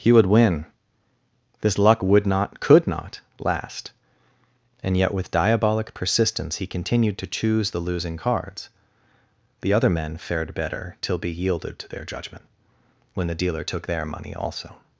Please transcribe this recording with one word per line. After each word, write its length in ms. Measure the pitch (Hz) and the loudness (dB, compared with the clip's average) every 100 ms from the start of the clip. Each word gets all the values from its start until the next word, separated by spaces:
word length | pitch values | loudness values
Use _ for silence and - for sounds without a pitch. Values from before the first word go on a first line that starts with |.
He 100 | 113 | 8
would 140 | 117 | 8
win. 400 | 92 110 113 80 78 _ _ _ _ _ _ _ _ _ | 8 6 4 2 -6 _ _ _ _ _ _ _ _ _
This 160 | 107 101 | -2 4
luck 260 | 101 113 | 4 4
would 240 | 95 101 101 | 4 4 4
not, 340 | 95 101 - | 0 -2 -6
could 280 | - 156 262 | 6 6 6
not, 320 | 80 85 - _ _ | -6 -8 -16 _ _
last 540 | 92 85 - - - _ _ _ _ _ _ _ _ _ | -4 -4 -6 -14 -16 _ _ _ _ _ _ _ _ _
and 140 | 98 92 | -2 2
yet 180 | 92 | 2
with 180 | 98 90 | 0 0
diabolic 640 | 85 87 113 107 110 107 | 2 2 2 2 0 -4
persistence 640 | - 90 - 113 - 80 - | -6 -4 0 0 -2 -8 -8
he 100 | 92 | -6
continued 500 | 90 90 120 113 101 | -6 0 2 2 -2
to 100 | 95 | -8
choose 440 | - 110 110 104 | -4 0 0 0
the 80 | 87 | -4
losing 380 | 87 87 82 82 | -4 -4 -4 -4
cards. 540 | 123 110 - - - _ _ _ _ _ _ _ _ _ | -2 -2 -4 -14 -18 _ _ _ _ _ _ _ _ _
The 120 | 98 | 0
other 180 | 104 123 | 2 2
men 260 | 82 78 78 | 0 -2 -8
fared 380 | - 82 80 | -6 -4 -4
better 420 | 82 78 - 92 - | -6 -6 -6 -10 -10
till 180 | - 90 | -6 -4
be 140 | 90 | -4
yielded 460 | 85 92 85 - - | -4 -2 -2 -6 -12
to 80 | - | -14
their 160 | - | -12
judgment, 400 | - - - - _ _ _ _ _ _ _ | -10 -12 -12 -18 _ _ _ _ _ _ _
when 120 | - 85 | -4 -4
the 80 | |
dealer 300 | 85 90 80 | 0 -2 -2
took 240 | 73 87 - | -6 -8 -4
their 200 | 82 78 | -4 -4
money 280 | 85 85 | -8 -10
also. 420 | 85 - - - - _ | -8 -8 -8 -16 -20 _